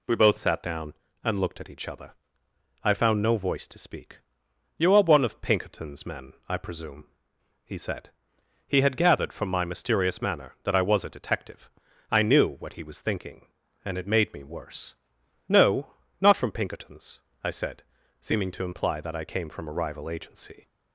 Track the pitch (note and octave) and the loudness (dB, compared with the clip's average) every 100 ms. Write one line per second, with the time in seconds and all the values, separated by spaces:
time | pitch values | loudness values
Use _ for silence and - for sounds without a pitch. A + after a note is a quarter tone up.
0 | - A2 G#2+ - F#2 E2 F2 E2 D#2 - | -2 6 6 6 0 0 -2 -6 -6 -12
1 | _ _ A#2+ G2+ F#2 - - D#2 - C#2 | _ _ -2 0 0 -2 -14 -10 -10 -10
2 | C#2 _ _ _ _ _ _ _ G#2+ G2+ | -14 _ _ _ _ _ _ _ 0 2
3 | A2+ G#2+ G#2+ A2+ F#2 D#2 - - - D#2+ | 4 4 2 2 0 -4 -8 -14 -14 -14
4 | - - _ _ _ _ _ _ E3+ G3+ | -14 -20 _ _ _ _ _ _ 4 6
5 | E3 D3 B2 - - G#2 - - D2+ D2 | 8 6 6 -2 0 0 0 -10 -10 -8
6 | - D2 C2+ - _ F#2 - D#2+ D#2 C#2+ | -10 -10 -12 -20 _ -6 -6 -8 -10 -12
7 | - _ _ _ _ _ _ F#2 - - | -20 _ _ _ _ _ _ -8 -6 -8
8 | - _ _ _ _ _ _ C#3 C3+ A#2+ | -10 _ _ _ _ _ _ 2 2 2
9 | F3 D3 E2+ - G2 F#2 F2 F2 - G#2+ | 2 2 0 -4 -2 -2 -2 -4 -2 0
10 | F#2 - G#2 D#2 C2 - - F#2 F#2 G#2 | 0 -2 -4 -6 -10 -8 0 0 2 0
11 | E2 F2 - A2 - - - _ _ _ | 0 -12 -4 -4 -4 -20 -20 _ _ _
12 | _ A2 G#2+ D3 F#2 D2 E2 - D#2 D#2 | _ 0 4 4 4 -2 -12 -10 -12 -6
13 | - G2 - - _ _ _ _ G2+ F2+ | -4 -4 -8 -16 _ _ _ _ -6 -6
14 | F#2 A2 G#2+ D2+ C#2 D#2+ - - - _ | 0 0 0 -4 -12 -12 -12 -14 -16 _
15 | _ _ _ _ - G3 A2+ A2 - _ | _ _ _ _ 2 6 6 4 -4 _
16 | _ _ G3 G3+ A2+ - G2 - - D2+ | _ _ 4 4 0 -2 -6 -6 -14 -16
17 | - - _ _ F2+ - D#2 C2+ _ _ | -16 -18 _ _ -6 -4 -6 -8 _ _
18 | _ _ - G#2+ F#2+ - F2+ F2 F#2 D#2 | _ _ -2 -2 -2 -4 -6 -2 -2 -2
19 | D#2+ D#2+ D#2+ G2 E2 - D#2 D#2 D#2+ D2 | -6 -6 -4 -6 -6 -8 -6 -4 -4 -4
20 | D2+ E2 - - - C#2+ _ _ _ | -6 -8 -8 -14 -14 -16 _ _ _